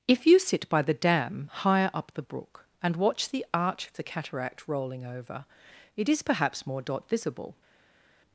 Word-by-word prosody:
If 250 -1 +5
you 350 +3 +11
sit 380 - -1
by 155 -2 +3
the 155 +1 0
dam 170 -4 +1
higher 190 -1 +3
up - - -7
the - - -7
brook, - - -13 0.2
and 175 -2 0
watch 195 +6 +1
the 265 -3 -4
arch 175 +2 0
of - - -21
the - - -6
cataract 130 -5 -7
rolling 130 -4 -5
over, 125 +2 -11 0.5
it 215 +6 -2
is 305 0 +3
perhaps 290 -3 0
more 135 -1 -6
dot 135 +1 -6
visible. 230 0 -4
170 Hz, 180 wpm, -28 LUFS, 135-220 Hz, 0.5 s, you